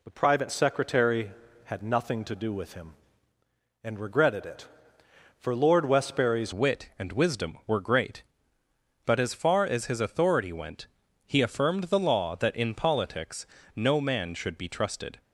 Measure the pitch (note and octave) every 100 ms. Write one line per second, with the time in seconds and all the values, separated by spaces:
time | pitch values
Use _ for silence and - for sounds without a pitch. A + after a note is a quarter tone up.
0 | - - C#3+ C#3+ C3+ - C#3+ - C3 C3+
1 | A#2 A#2 G#2 - - - - G2 G#2+ A#2+
2 | - A#2 G#2 G2+ A2 G2 E2+ - E2 D2+
3 | _ _ _ _ _ _ _ _ A2+ G#2
4 | G#2 C#3+ D#3 G#2 F2 - - - _ _
5 | _ - - _ - A#2+ D3 E3+ C#3+ C3+
6 | - - B2 A#2 A2 F#2 C#3 - - -
7 | F#2 F#2+ F3 A#2 E2 - - G#2+ F#2 B2
8 | G2+ - _ _ _ _ _ _ _ _
9 | - A#2 B2 - D#3+ F#3+ G3+ A#2+ - A#2
10 | G#2+ - F3+ D#3 F#2+ E2 D#2 - - _
11 | _ _ _ - A#2 - C#3+ F#3+ F3+ G3+
12 | F3+ A2 E2+ F2 A2+ - A#2 A2 D#3+ C#3
13 | F#2+ - E2 - - - - - A#2+ D3
14 | C#3 B2 F2 E2+ G2 E2 F2+ - G#2+ -
15 | C#2+ - _